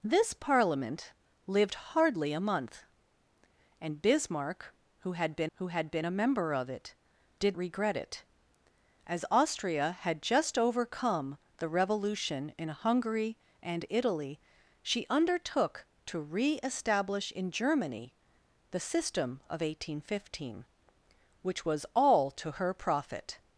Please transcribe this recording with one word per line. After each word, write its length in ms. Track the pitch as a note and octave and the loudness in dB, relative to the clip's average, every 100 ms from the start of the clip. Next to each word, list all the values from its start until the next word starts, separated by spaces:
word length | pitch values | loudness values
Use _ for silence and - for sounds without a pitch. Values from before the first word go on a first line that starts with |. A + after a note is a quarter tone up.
This 300 | G#3+ E4+ A4+ | 4 4 4
Parliament 800 | - - C4 G3+ C#3 A#2+ D3+ - _ _ _ | -2 4 4 6 2 -2 -6 -10 _ _ _
lived 480 | - G3 G3+ - - | 0 2 2 0 -2
hardly 400 | D#4+ D#4+ G3 D3+ | 4 4 4 0
a 60 | D3+ | 2
month, 460 | G3+ F3+ B2 - - _ _ _ _ _ _ _ _ _ | 2 0 -2 -10 -20 _ _ _ _ _ _ _ _ _
and 220 | D#3+ D3+ | -8 0
Bismarck, 720 | G3+ D4 - D#3 C#3+ F#3 - _ _ _ | 4 4 2 -4 -4 -6 -14 _ _ _
who 100 | F#3 | -6
had 240 | E3+ E3 | -2 -2
been 160 | D#3 D#3+ _ | 0 -4 _
who 100 | F#3 | -4
had 240 | E3+ D#3 | -2 -2
been 160 | D#3+ | -2
a 140 | E3+ F#3+ | -2 0
member 340 | A#3 B3 D#3+ | 0 2 0
of 160 | C#3 B2+ | 0 -2
it, 260 | C3 - - _ _ _ _ | -8 -12 -20 _ _ _ _
did 160 | G3+ | 0
regret 400 | F3 F3+ F3 G#3+ | 0 -6 -2 -2
it. 300 | E3 - - - _ _ _ _ _ _ _ - | -2 -6 -12 -16 _ _ _ _ _ _ _ -6
As 200 | E3+ - | -6 4
Austria 640 | A3 D4+ - F#3+ D3+ D3+ | 4 4 0 -2 0 0
had 300 | F3+ F#3 D#3+ | 0 -2 -2
just 360 | - B3 D#4+ B3+ | 2 2 2 2
overcome 760 | A#3 A#3+ A#3 - B3 F3 C3+ C#3 _ - | 2 2 -4 -2 0 0 -2 -8 _ -8
the 100 | E3 | -2
revolution 840 | E3+ F#3+ G#3+ G3+ G#3 - C#3+ D3 - | 2 2 2 0 -4 -4 -4 -6 -6
in 120 | D#3+ | -8
Hungary 680 | D3 A3 B3 A3+ A3 A3 A3+ _ _ | -2 2 2 2 -2 -2 -6 _ _
and 220 | - E3+ E3+ | -6 -6 -2
Italy, 500 | A3 A#3+ E3 C#3 D3+ _ _ _ _ | 0 0 -2 -4 -10 _ _ _ _
she 240 | - A#3+ - | -4 -4 0
undertook 760 | C#4+ E4+ F4+ - C#4+ E3+ - - _ - | 2 2 2 0 0 0 -2 -20 _ -8
to 140 | E3+ | -8
re 380 | D3 F3 C#4 D4+ | -4 0 0 0
establish 680 | C4 - - G3+ G3 G3+ - | -4 -4 0 0 2 -4 -4
in 200 | - F#3 | -6 -4
Germany 640 | - G#3+ A3 D#3+ A2+ B2 _ _ _ _ _ _ | -2 2 2 0 -6 -10 _ _ _ _ _ _
the 100 | F3+ | -6
system 640 | - E4+ - - B2+ C3 _ | -2 -2 0 -2 -2 -4 _
of 100 | D#3+ | -4
eighteen 400 | D#3 D#3 - D3+ | -4 -4 -6 -6
fifteen, 640 | - G#3 - - C3+ G#2 - _ _ _ _ _ _ _ | -4 -6 -6 -10 -8 -10 -14 _ _ _ _ _ _ _
which 240 | F#3 F#3 E3 | -6 -2 -2
was 180 | D3+ - | -2 0
all 360 | A#3 C#4 G3 C#3 | 4 6 6 4
to 220 | - D#3+ | -4 -10
her 200 | - F#3 | -4 -4
profit. 680 | F#3+ - D3 - G2 - - _ | -2 0 0 -2 -10 -10 -18 _